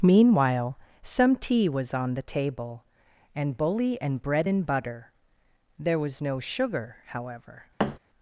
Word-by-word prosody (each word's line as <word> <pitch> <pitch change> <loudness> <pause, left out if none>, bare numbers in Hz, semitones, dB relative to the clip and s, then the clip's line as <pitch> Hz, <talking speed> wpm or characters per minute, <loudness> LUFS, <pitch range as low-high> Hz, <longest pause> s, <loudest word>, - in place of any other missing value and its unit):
Meanwhile 140 - +6 0.2
some 255 0 +5
tea 235 -6 +2
was 135 -4 -3
on 130 -1 -2
the 135 - -6
table, 120 -5 -5 0.5
and 145 -3 -3
bully 240 +10 0
and 135 -4 -3
bread 150 +6 0
and 195 -2 +1
butter; 120 -5 -4 0.7
there 165 -2 0
was 145 -1 -5
no 135 -2 -3
sugar, 125 - -4
however. 120 -1 -11
140 Hz, 130 wpm, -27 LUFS, 125-185 Hz, 0.7 s, Meanwhile